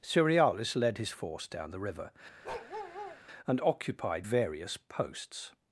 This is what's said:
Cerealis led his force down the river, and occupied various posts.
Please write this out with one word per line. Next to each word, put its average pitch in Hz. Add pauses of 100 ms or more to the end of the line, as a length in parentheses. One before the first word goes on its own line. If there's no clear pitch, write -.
Cerealis 156
led 120
his 110
force -
down 80
the 92
river, 95 (1400)
and 127
occupied 101
various 95
posts. - (200)